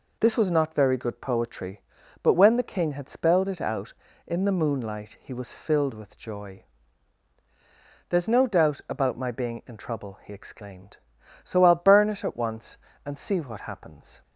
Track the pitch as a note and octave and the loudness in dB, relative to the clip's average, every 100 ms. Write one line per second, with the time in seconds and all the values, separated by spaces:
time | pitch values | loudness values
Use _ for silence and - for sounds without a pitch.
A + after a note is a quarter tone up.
0 | _ _ A3+ A#3 G3 E3+ D#3 - C3+ B2+ | _ _ 2 2 2 2 2 2 2 2
1 | A#2+ - - A#2+ A#2 - F#2+ G2 _ _ | -2 -4 -2 -2 -2 -6 -10 -10 _ _
2 | - - E3 D3+ G3+ A#3+ A#3+ - D#3+ C#3 | -20 0 2 6 6 6 -2 -2 -2 -4
3 | C3+ - E3 F#3 F#3+ F#3 - G#2+ G#2 - | -8 0 2 2 2 -4 -2 -4 -6 -16
4 | - _ - E3+ G3 F#3 D3+ C#3 A2+ G#2+ | -20 _ -6 -2 0 2 0 0 -4 -8
5 | G#2+ - - B2 B2 - - D3+ C#3+ A2 | -10 -16 -10 -8 -8 -10 -2 0 0 -6
6 | G#2 - - G2+ G2+ G2 _ _ _ _ | -14 -14 -10 -10 -10 -14 _ _ _ _
7 | _ _ _ _ _ _ _ _ - _ | _ _ _ _ _ _ _ _ -20 _
8 | _ F3 E3+ A#3+ C4 F3+ D#3 C#3+ - C3 | _ -2 2 2 4 4 2 0 -10 -2
9 | C3 - B2+ A#2+ A#2+ A#2 - A2 - A2+ | -2 0 -6 -4 -6 -6 -12 -14 -8 -6
10 | G2+ F#2+ - G2+ - - G2+ F#2 G2 - | -8 -14 -14 -12 -12 -12 -14 -14 -18 -20
11 | _ _ - - - F3+ F3+ F3 G3 G#3 | _ _ -20 -20 -2 4 6 6 6 6
12 | G#3 G3+ F#3+ - A#2 A2 - - - _ | 6 -2 -6 -4 -4 -4 -10 -12 -20 _
13 | D3 C#3+ - F#3+ C3+ G#2+ - G2 - D#2 | -10 -6 -2 -2 -4 -10 -10 -10 -12 -18
14 | - - _ | -18 -18 _